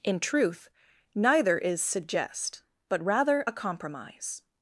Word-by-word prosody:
In 195 -3 0
truth, 175 - 0 0.4
neither 215 - +5
is 175 -1 -1
suggest, 180 -4 -2 0.3
but 180 -3 -1
rather 280 +8 +3
a 235 - 0
compromise. 160 - -7
190 Hz, 115 wpm, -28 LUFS, 170-250 Hz, 0.4 s, neither